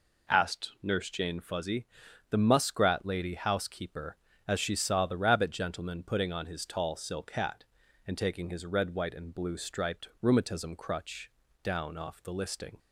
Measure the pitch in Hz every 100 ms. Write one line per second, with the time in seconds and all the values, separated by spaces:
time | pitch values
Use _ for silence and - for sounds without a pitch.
0 | _ _ - 92 85 - - - 98 95
1 | - - 90 85 - 90 90 117 - -
2 | - - _ 107 107 135 - - 98 85
3 | 95 95 87 87 107 98 - - 90 78
4 | 76 - _ _ - 101 - 101 - 95
5 | 90 90 101 117 95 - 90 87 87 87
6 | - 104 92 85 82 82 - 95 82 78
7 | - 78 - - 98 - _ _ _ _
8 | - 92 98 90 87 87 87 98 92 90
9 | 85 - 85 90 90 85 - - 87 85
10 | - _ 117 123 - 87 82 82 - 82
11 | - - - _ _ _ 101 87 78 82
12 | 80 - - 90 95 - - - _